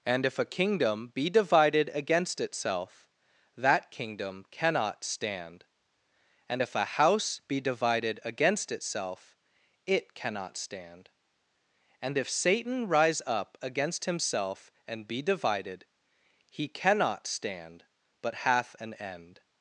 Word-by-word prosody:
And 125 Hz, +2 st, +2 dB
if 130 Hz, 0 st, -1 dB
a -, -, +2 dB
kingdom 125 Hz, -, 0 dB
be 135 Hz, +7 st, 0 dB
divided 155 Hz, -7 st, +6 dB
against 165 Hz, +4 st, +1 dB
itself, -, -, -4 dB, 0.5 s
that -, -, +3 dB
kingdom 95 Hz, -4 st, -8 dB
cannot 160 Hz, -2 st, 0 dB
stand. 90 Hz, -4 st, -5 dB, 0.8 s
And -, -, 0 dB
if -, -, -2 dB
a -, -, +2 dB
house 210 Hz, 0 st, +3 dB
be 140 Hz, -, -1 dB
divided 120 Hz, -4 st, 0 dB
against 120 Hz, -, +2 dB
itself, 95 Hz, -1 st, -6 dB, 0.5 s
it -, -, 0 dB
cannot -, -, -6 dB
stand. 90 Hz, -2 st, -10 dB, 0.9 s
And 130 Hz, +3 st, -4 dB
if 130 Hz, -, 0 dB
Satan 235 Hz, +6 st, +1 dB
rise 160 Hz, -1 st, +5 dB
up -, -, -3 dB
against 140 Hz, +5 st, -2 dB
himself 145 Hz, -, -2 dB, 0.2 s
and 110 Hz, -2 st, -9 dB
be 115 Hz, +4 st, -4 dB
divided, 105 Hz, -, -1 dB, 0.6 s
he 150 Hz, -, -5 dB
cannot 195 Hz, +7 st, +2 dB
stand, 85 Hz, -2 st, -6 dB, 0.4 s
but 115 Hz, -, -4 dB
hath 125 Hz, -1 st, +2 dB
an 110 Hz, 0 st, -10 dB
end. 90 Hz, -3 st, -13 dB
130 Hz, 120 wpm, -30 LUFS, 105-165 Hz, 0.9 s, divided